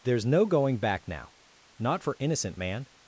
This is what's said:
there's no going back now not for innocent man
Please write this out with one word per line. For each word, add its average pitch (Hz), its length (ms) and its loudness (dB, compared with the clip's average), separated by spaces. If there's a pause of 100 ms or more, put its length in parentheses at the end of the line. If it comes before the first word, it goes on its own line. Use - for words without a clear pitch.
there's 120 220 2
no 160 200 4
going 139 320 2
back 98 300 -2
now 73 260 -10 (460)
not 135 240 -2
for 139 180 -4
innocent 135 380 -2
man 95 320 -6 (200)